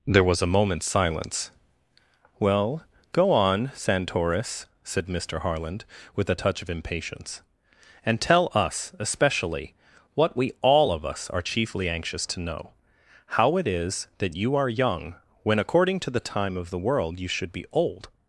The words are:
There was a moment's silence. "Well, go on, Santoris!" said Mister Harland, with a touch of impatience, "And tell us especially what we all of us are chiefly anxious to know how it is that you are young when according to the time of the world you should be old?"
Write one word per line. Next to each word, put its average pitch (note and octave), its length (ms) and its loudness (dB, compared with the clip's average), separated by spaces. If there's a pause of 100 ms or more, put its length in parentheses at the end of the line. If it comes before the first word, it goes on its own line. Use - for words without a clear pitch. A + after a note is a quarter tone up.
There G2 160 6
was F2+ 180 2
a F2+ 60 2
moment's F#2+ 420 0
silence. - 600 -2 (880)
"Well, G#2 440 2 (280)
go F#3 200 4
on, G#2+ 440 4
Santoris!" F2+ 920 -2 (180)
said F2 240 -4
Mister E2+ 320 -6
Harland, E2 460 -4 (300)
with G2 120 -2
a F#2 140 -2
touch - 220 0
of - 80 -10
impatience, - 720 -8 (640)
"And A2+ 160 0
tell F3 320 4
us - 440 0
especially E2 760 -2 (400)
what D3+ 240 0
we B2+ 240 0
all C3+ 320 6
of D#2 100 -4
us - 260 -8
are - 220 -4
chiefly F#2+ 380 -2
anxious E2 380 -6
to - 120 -8
know E2+ 320 -8 (640)
how C#3 220 4
it E3+ 100 0
is F2 400 -2 (120)
that F2 180 -2
you B2+ 180 0
are C3+ 140 0
young G2 460 -2 (280)
when G#2+ 160 4
according F3+ 400 2
to - 100 -6
the A#2+ 160 -2
time G2 300 -2
of F2 140 -6
the F2+ 140 -4
world F#2 360 0
you F#2 80 -6
should - 240 -6
be F2+ 220 -10
old?" A#2 340 -2 (200)